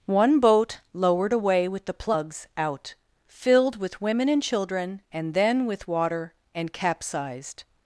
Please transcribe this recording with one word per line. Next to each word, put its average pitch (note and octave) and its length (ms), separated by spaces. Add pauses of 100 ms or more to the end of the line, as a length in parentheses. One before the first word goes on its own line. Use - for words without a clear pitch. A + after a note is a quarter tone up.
One A3 340
boat A3 420 (120)
lowered F#3 400
away F#3+ 360
with F#3+ 160
the F#3 80
plugs D#3 540 (100)
out, D3+ 380 (320)
filled B3+ 500
with F#3+ 240
women A#3 280
and D4 120
children F#3+ 600 (120)
and D#3+ 200
then A3+ 320
with G3+ 240
water, E3 460 (200)
and E3 200
capsized. C#3 920 (220)